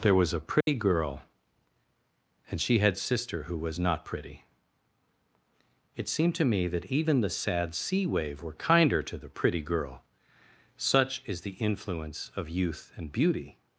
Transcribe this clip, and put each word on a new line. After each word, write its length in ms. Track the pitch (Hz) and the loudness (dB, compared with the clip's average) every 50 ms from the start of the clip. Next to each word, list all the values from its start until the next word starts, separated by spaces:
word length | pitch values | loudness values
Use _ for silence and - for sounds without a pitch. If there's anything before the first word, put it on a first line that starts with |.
There 140 | - 104 95 | 6 6 6
was 180 | 92 90 80 - | 6 4 4 0
a 60 | 78 | -4
Pretty 340 | - - - 151 - 156 143 | -4 0 0 2 2 2 -2
Girl, 480 | 117 107 98 90 82 78 71 69 67 - _ _ _ _ _ _ _ _ _ _ _ _ _ _ _ _ _ _ _ _ _ _ _ _ - | 0 2 2 2 2 0 -2 -4 -8 -12 _ _ _ _ _ _ _ _ _ _ _ _ _ _ _ _ _ _ _ _ _ _ _ _ -6
and 100 | - 87 | -4 -4
she 200 | - - 120 104 | 0 2 2 4
had 180 | 101 104 95 | 4 2 2
sister 460 | - - - 123 117 - - 95 80 73 | 0 -2 -2 -2 -2 -2 -4 -6 -6 -4
who 120 | 78 85 | -4 -4
was 240 | 78 80 82 80 | -4 -2 -4 -2
not 280 | 87 90 90 80 78 - | 0 2 2 2 0 -2
pretty. 400 | - - 76 73 73 - - _ _ _ _ _ _ _ _ _ _ _ _ _ _ _ _ _ _ _ _ _ _ _ _ _ _ _ _ _ _ _ | -8 -8 -8 -8 -12 -14 -16 _ _ _ _ _ _ _ _ _ _ _ _ _ _ _ _ _ _ _ _ _ _ _ _ _ _ _ _ _ _ _
It 100 | - 113 | -8 -6
seemed 280 | - - - 165 175 165 | -4 0 2 2 2 2
to 100 | - 160 | 2 2
me 240 | 127 107 95 90 87 | 2 4 2 2 0
that 160 | 82 85 85 | 0 -2 -2
even 340 | - 123 147 160 156 147 131 | -2 -2 0 2 2 2 2
the 100 | 107 92 | 2 0
sad 460 | - - - 107 90 87 85 82 82 | -2 -2 -2 0 0 0 0 -2 -4
sea 300 | - - - 190 196 196 | -6 -4 -2 -2 0 0
wave 360 | 151 98 85 78 73 71 76 | 0 0 0 0 -2 -6 -6
were 120 | 85 80 76 | -8 -10 -10
kinder 500 | - - - 165 170 170 131 90 80 73 | -6 2 4 6 6 6 6 4 2 0
to 140 | - - | -2 -8
the 100 | 69 - | -8 -10
Pretty 320 | 69 _ - - 117 85 85 | -12 _ 0 0 2 2 0
Girl, 440 | 73 73 85 82 71 65 65 - _ _ _ _ _ _ _ _ - - - _ _ _ _ | -2 0 -2 -2 -2 -4 -8 -16 _ _ _ _ _ _ _ _ -20 -20 -20 _ _ _ _
such 440 | - - - - 135 131 131 - - - | -6 -2 2 4 4 2 2 -4 -10 -4
is 160 | - 95 82 | -4 -6 -4
the 160 | - 104 95 - | -4 -8 -4 -2
influence 720 | 113 107 104 92 - - 90 80 78 78 76 - - - - | 0 0 0 -2 -4 -6 -4 -4 -4 -6 -8 -10 -12 -8 -8
of 140 | 101 87 | -8 -6
youth 460 | 78 80 90 90 85 78 - - - - | -4 0 0 0 0 -2 -6 -12 -16 -10
and 160 | - 82 76 | -10 -10 -6
beauty. 480 | 73 110 151 180 147 87 69 69 - _ _ _ _ | -2 2 2 2 2 0 -6 -10 -16 _ _ _ _